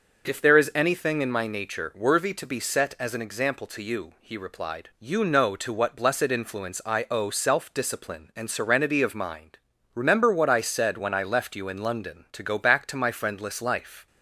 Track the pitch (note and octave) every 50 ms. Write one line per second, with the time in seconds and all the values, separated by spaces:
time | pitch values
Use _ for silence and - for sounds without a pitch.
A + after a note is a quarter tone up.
0 | _ _ _ _ _ - C#3 - - D3 D3 D3+ C#3+ - - D3+ D3+ F3 F3 -
1 | - D#3 D#3 D3+ C#3 B2+ B2 A#2 A2+ A2 G#2+ G#2 G2 - - - E2 D#2 - F#2+
2 | G#2+ B2+ D#3 E3+ E3+ G3+ F#3+ - - B2+ B2+ A#2 - - - C#3 C#3 C3+ - -
3 | B2+ A#2+ A#2+ A#2 A2+ G#2 G2+ A2 C3 C#3 C3 - A2 - - - G#2 G#2+ A#2 G#2+
4 | E2 D#2+ - _ _ - A2+ G#2 F#2+ F2+ - - F#2 D#2+ D#2+ E2 - - _ _
5 | A2 A#2+ F3 A3+ A3 F3 D3 C#3 C3 G#2 G2 - - - A2+ G#2 A#2 A#2 - A#2+
6 | A#2 B2+ C#3 - D#3 B2+ B2+ A#2 A2+ - - G#2 F#2+ F2+ F2+ - - A2+ A2 A2
7 | A#2+ _ A#2+ A2+ G#2 G2+ - - - C3+ C3+ D#3+ - - _ C#3 B2 - - -
8 | - - E2+ D#2 D#2 - _ A2+ A2+ A2 - - A2 G#2+ A#2+ C3 D3+ C#3+ D3 C#3+
9 | C3 G#2 G#2 G#2+ G2 F2 D#2+ D#2 D#2 D#2+ - _ _ _ _ _ _ _ _ A#2+
10 | B2 D3+ G3 A3+ A#3 A#3 G3+ E3 D#3 C#3 B2 A#2 A2 - - - A2+ G#2+ F#2 F#2
11 | G2 G2+ G2 F#2+ G2 F#2+ A2+ B2 - - - G2+ F#2+ F#2+ F#2+ F#2+ G#2+ A2+ A#2 A#2
12 | G2 E2 D2+ E2+ - _ - - G2 G2+ G#2 G#2 - B2 B2+ C#3 - - - C3+
13 | B2 A#2+ A2+ - - G#2+ G#2 F#2+ G#2 G2+ - - A2+ B2 A#2 G2 - - - -
14 | - _ _ _